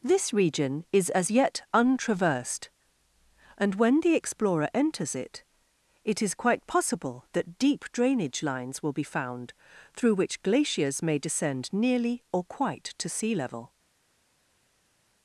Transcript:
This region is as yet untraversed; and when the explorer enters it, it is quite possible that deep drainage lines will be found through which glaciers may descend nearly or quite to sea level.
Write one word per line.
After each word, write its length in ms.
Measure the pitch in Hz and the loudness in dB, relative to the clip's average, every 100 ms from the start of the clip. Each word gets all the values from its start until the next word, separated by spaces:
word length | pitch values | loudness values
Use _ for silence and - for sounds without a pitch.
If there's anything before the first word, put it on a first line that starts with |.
This 300 | 247 370 - | 2 2 4
region 500 | 208 175 - 139 143 - | 4 2 2 -2 -2 2
is 200 | 202 185 | 2 2
as 180 | 185 180 | 0 2
yet 320 | 226 269 - - | 4 2 -2 0
untraversed; 960 | 214 247 262 - 190 180 127 120 - - _ _ _ _ _ _ _ - | 4 4 2 0 2 2 0 -4 -10 -10 _ _ _ _ _ _ _ -20
and 200 | - 202 | -2 -2
when 240 | 190 226 285 | 4 4 6
the 160 | 339 | 4
explorer 520 | 320 - - 208 165 151 | 2 0 -2 0 2 0
enters 400 | 240 302 - 160 | 0 0 -2 -6
it, 300 | 131 - - _ _ _ _ _ _ | -6 -8 -14 _ _ _ _ _ _
it 200 | - 214 | -4 -2
is 100 | 208 | -2
quite 320 | - 240 220 | 0 0 0
possible 600 | - 349 - 214 139 123 _ | 0 0 0 -4 -6 -10 _
that 260 | 175 - 170 | -6 -6 0
deep 260 | 269 269 - | 0 0 -4
drainage 500 | - 247 262 147 - | -2 0 0 -2 -2
lines 400 | 151 127 123 135 | -4 -4 -6 -6
will 120 | 151 | -4
be 120 | 143 | -4
found 480 | 143 160 127 123 123 - _ - - | -4 -4 -4 -8 -12 -18 _ -20 -20
through 220 | - 240 | 0 2
which 260 | 190 175 - | 2 0 -2
glaciers 600 | 185 247 294 - 139 135 | 0 2 2 0 -2 0
may 160 | 165 151 | 0 -2
descend 500 | - - 156 131 123 | -2 -2 -2 -4 -4
nearly 520 | 190 247 247 240 240 _ | 0 2 2 0 -4 _
or 100 | 180 | -6
quite 520 | 175 - 254 139 - - | -4 -4 -4 -4 -12 -10
to 100 | 170 | -8
sea 280 | - 220 | -4 -2
level. 380 | 202 127 117 131 _ _ _ _ _ _ _ _ _ _ _ _ _ _ _ | -2 -4 -10 -14 _ _ _ _ _ _ _ _ _ _ _ _ _ _ _